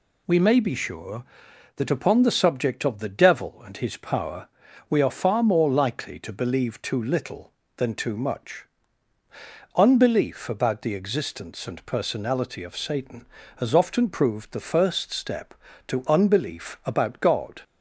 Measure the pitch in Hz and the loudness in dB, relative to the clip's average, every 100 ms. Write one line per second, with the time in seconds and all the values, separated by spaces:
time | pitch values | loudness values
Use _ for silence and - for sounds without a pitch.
0 | _ _ - 175 190 247 208 127 - 82 | _ _ 0 4 6 4 2 -6 -8 -10
1 | 90 110 - - - - _ - 131 135 | -10 -12 -12 -20 -20 -20 _ -6 -2 2
2 | 180 226 247 - 180 131 139 123 143 104 | 4 4 4 4 2 2 -2 0 -4 -2
3 | 107 101 180 143 85 - - 98 117 - | -8 6 6 6 -4 -10 -16 -8 -8 -8
4 | - 120 78 80 - _ - - _ 151 | -4 -4 -4 -10 -16 _ -20 -20 _ 2
5 | 135 - 185 220 226 170 151 131 135 - | 2 2 0 2 4 4 4 2 2 -2
6 | - 87 - 98 123 131 120 - - 131 | -14 -12 -12 -4 -2 0 -2 -6 -6 -4
7 | 113 165 - - - _ _ - 120 107 | -2 -4 -4 -14 -16 _ _ -4 -4 -2
8 | 120 107 131 - - - - _ _ _ | -6 -4 -4 -6 -10 -18 -18 _ _ _
9 | _ _ _ - - - - - 214 262 | _ _ _ -20 -20 -20 -4 4 6 6
10 | 247 226 110 - - 104 120 107 120 98 | 6 4 0 -6 -8 -2 -2 0 -4 -6
11 | 98 127 - - - - - 90 - 120 | -6 -6 -6 -10 -14 -12 -12 -12 -6 -4
12 | - 110 107 131 123 - 87 - - 147 | -4 -6 -4 -2 -4 -8 -12 -10 -6 -6
13 | - - - - - - 120 156 - - | -6 -18 -20 -20 -20 -8 2 4 4 0
14 | 233 - 135 107 - 113 - 160 185 - | -2 2 0 0 -10 -12 -2 2 2 -2
15 | - - - 87 - - - - - 127 | -8 -10 -8 -10 -10 -20 -20 -20 -6 -4
16 | 131 156 202 196 107 82 - - - 123 | 2 2 4 2 0 -10 -14 -10 -4 -2
17 | 113 - 175 117 64 - - _ | -2 0 2 2 -4 -16 -20 _